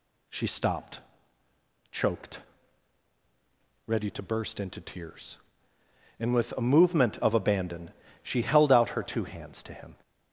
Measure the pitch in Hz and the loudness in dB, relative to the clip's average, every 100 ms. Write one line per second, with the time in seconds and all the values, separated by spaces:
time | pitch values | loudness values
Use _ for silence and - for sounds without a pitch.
0 | _ _ _ - 107 - 98 82 - - | _ _ _ -4 -4 0 -2 -2 -8 -18
1 | - _ _ _ _ _ _ _ _ - | -20 _ _ _ _ _ _ _ _ -2
2 | 107 90 - - - _ _ _ _ _ | -2 -2 -12 -18 -18 _ _ _ _ _
3 | _ _ _ _ _ _ _ _ - 113 | _ _ _ _ _ _ _ _ -4 -2
4 | 101 - 95 110 110 - 98 90 - 92 | -2 -6 -4 -4 -4 -6 -8 -8 -12 -10
5 | 82 - - - _ _ _ _ _ _ | -12 -14 -18 -18 _ _ _ _ _ _
6 | _ _ 117 120 113 - 120 147 175 170 | _ _ 0 2 0 -2 4 6 6 6
7 | 120 - 120 110 98 101 90 85 87 - | 2 2 2 2 2 0 -2 -8 -12 -16
8 | - - - 127 117 151 147 127 117 - | -20 -18 -6 -4 2 4 6 6 4 -2
9 | - 120 92 90 76 73 - - - - | -4 -4 -4 -8 -12 -12 -14 -14 -16 -20
10 | _ _ _ | _ _ _